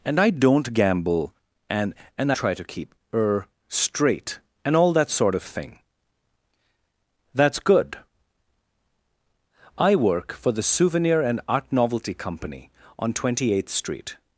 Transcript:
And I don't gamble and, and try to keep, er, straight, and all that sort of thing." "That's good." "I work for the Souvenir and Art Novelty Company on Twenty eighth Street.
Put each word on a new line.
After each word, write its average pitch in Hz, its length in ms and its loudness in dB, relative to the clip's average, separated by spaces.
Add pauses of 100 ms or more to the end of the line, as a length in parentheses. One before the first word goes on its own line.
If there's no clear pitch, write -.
And 147 160 -2
I 214 120 4
don't 131 420 2
gamble 87 600 0 (360)
and, 104 240 -4 (240)
and 139 140 -2
try 107 240 -2
to 90 80 -12
keep, - 320 -12 (180)
er, 104 340 0 (200)
straight, - 720 -2 (260)
and 151 120 2
all 175 160 4
that 156 180 2
sort 98 240 0
of 87 80 -4
thing." - 360 -12 (1600)
"That's 139 240 2
good." - 380 2 (1800)
"I 95 180 4
work 98 380 0
for - 200 -2
the 107 100 -2
Souvenir 165 600 0
and 120 260 -2
Art 131 240 -2
Novelty 120 400 0
Company 78 580 -10 (280)
on 113 160 -4
Twenty 123 380 -2
eighth 98 180 -2
Street. - 460 -8 (200)